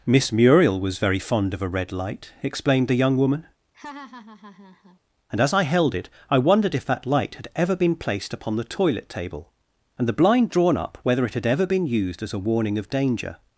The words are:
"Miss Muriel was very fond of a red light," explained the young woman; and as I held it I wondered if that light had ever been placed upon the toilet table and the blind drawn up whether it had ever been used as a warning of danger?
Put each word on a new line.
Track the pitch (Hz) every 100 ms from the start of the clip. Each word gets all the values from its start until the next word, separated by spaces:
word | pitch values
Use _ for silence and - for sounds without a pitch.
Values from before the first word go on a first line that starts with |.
"Miss | - 131 -
Muriel | 107 120 160 147 95
was | 95 92
very | 101 95
fond | - 113 98
of | 92
a | 95
red | 92 92
light," | 92 95 - - -
explained | 135 - - 131 123
the | 123
young | 131 131
woman; | 135 147 - _ _ _ 294 285 262 247 220 214 208 190 196 _ 185 180 _ _ _
and | 104
as | 139
I | 190
held | 147 180 156 110
it | - - _
I | 135
wondered | 135 208 202 131
if | -
that | 127 123
light | 143 -
had | - - -
ever | 175 180
been | 175 165
placed | - 101 -
upon | - - 110
the |
toilet | 113 - 185 113 -
table | 101 90 76 - _ _ _ _ -
and | 120
the | 110
blind | 180 247 220
drawn | 175 175 120
up | - -
whether | 127 123 117
it |
had | 139 117
ever | 143 185
been | 190 165
used | 117 92 87
as | 107
a | 104
warning | 101 113 110 104
of | 101
danger? | 135 135 113 90 87 _